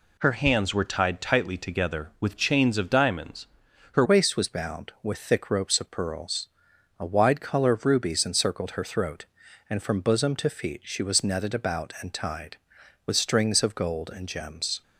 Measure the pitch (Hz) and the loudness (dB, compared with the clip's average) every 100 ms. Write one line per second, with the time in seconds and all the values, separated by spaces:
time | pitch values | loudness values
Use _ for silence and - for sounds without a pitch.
0 | _ _ 147 123 143 120 98 101 95 - | _ _ 0 2 2 4 2 0 0 2
1 | 92 90 - 127 92 92 - 90 87 80 | 0 0 0 0 2 -6 -4 -2 -2 -4
2 | 76 _ 104 - - 143 127 107 90 131 | -10 _ -2 -2 0 4 4 2 2 2
3 | 139 87 - - - _ _ _ - - | 2 0 -10 -14 -20 _ _ _ -2 2
4 | 127 196 - - 101 87 82 78 - _ | 6 6 4 0 -2 -4 -6 -8 -12 _
5 | 107 95 - - - 101 95 - - - | -6 -6 2 2 2 -2 0 -2 -2 -6
6 | 85 78 85 - - _ _ _ _ _ | -4 -6 -6 -8 -8 _ _ _ _ _
7 | 87 104 113 143 - 139 131 113 135 135 | 0 4 6 4 -2 2 2 2 2 2
8 | 92 80 92 87 101 - 95 - 90 - | 2 -2 -2 0 0 -2 -6 -6 -4 -2
9 | 87 76 - _ - - _ 104 - 101 | -4 -6 -18 _ -20 -20 _ -6 -2 0
10 | 98 113 143 139 113 - 80 73 - - | 2 2 0 0 -4 -4 -8 -8 -10 -6
11 | 98 95 101 95 101 113 101 82 76 - | 0 0 0 -2 -2 -2 -2 -4 -6 -12
12 | 92 - 85 78 78 - _ - - _ | -10 -6 -6 -6 -12 -18 _ -20 -20 _
13 | - 101 - 117 110 - 110 - 87 82 | -2 -2 2 2 4 2 0 -2 -2 -2
14 | 80 98 90 82 76 78 - - _ | -6 -10 -10 -10 -10 -10 -8 -8 _